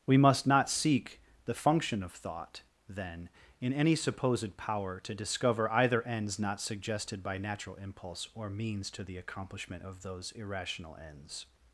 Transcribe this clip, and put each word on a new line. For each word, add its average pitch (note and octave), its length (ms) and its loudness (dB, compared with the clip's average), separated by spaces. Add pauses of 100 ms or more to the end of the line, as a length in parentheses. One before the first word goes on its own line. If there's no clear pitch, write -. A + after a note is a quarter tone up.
We C3+ 100 8
must C#3 300 8
not C3+ 220 6
seek - 520 2 (240)
the A#2+ 80 -4
function D3 500 2
of F2 80 -8
thought, - 520 -10 (260)
then, F2 400 -8 (300)
in B2 140 0
any D3+ 220 6
supposed A#2+ 640 0
power G2 440 -4
to G#2+ 140 -8
discover A2 560 2
either A#2 360 4
ends G#2+ 340 -4
not G2+ 220 -2
suggested G#2 600 -6
by F#2+ 140 -4
natural G2+ 400 -6
impulse G2 580 -10
or A2 160 -8
means G#2 420 -4
to G#2 120 -10
the F#2 140 -8
accomplishment F#2 680 -10
of F#2 180 -12
those F#2 300 -8
irrational F#2+ 680 -8
ends. D2+ 480 -14 (280)